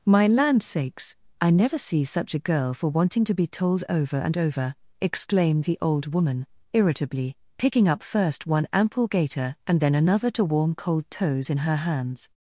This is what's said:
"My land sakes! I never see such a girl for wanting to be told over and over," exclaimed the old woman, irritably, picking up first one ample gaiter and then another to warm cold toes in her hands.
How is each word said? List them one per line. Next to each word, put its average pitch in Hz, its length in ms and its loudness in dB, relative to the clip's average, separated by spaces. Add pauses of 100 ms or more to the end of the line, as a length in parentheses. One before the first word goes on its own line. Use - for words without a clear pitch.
"My 202 200 6
land 254 380 4
sakes! - 520 -4 (240)
I 170 120 4
never 208 260 4
see 160 260 0
such - 300 -4
a 156 60 -4
girl 139 340 -2
for 156 160 -4
wanting 175 360 0
to 208 100 -2
be 175 100 0
told 180 420 -2
over 147 300 -2
and 160 180 -2
over," 139 380 -2 (260)
exclaimed 165 680 0
the 170 140 -2
old 151 320 -2
woman, 143 360 -2 (260)
irritably, 143 600 -2 (240)
picking 240 280 2
up 151 140 2
first - 460 -2
one 156 260 0
ample 214 340 0
gaiter 143 480 -2 (120)
and 170 120 2
then 143 140 4
another 185 380 2
to 226 120 0
warm 156 300 0
cold 160 380 -4
toes 135 400 -2
in 139 80 0
her 156 160 0
hands. 139 560 -4 (180)